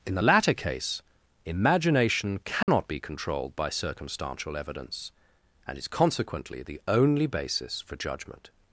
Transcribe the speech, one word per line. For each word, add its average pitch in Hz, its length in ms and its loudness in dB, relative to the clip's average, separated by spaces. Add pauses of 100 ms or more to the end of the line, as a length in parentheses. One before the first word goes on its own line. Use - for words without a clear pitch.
In 95 80 -2
the 90 80 2
latter 165 340 6
case - 480 -6 (420)
imagination 117 1000 4
cannot - 420 2
be 73 140 -4
controlled 69 560 -4
by 76 120 0
circumstantial - 840 -6
evidence, 71 560 -8 (560)
and 69 100 -6
is 67 100 -10
consequently - 760 0
the - 240 -10
only 143 400 4
basis - 560 -6
for - 140 -12
judgment. - 540 -8 (220)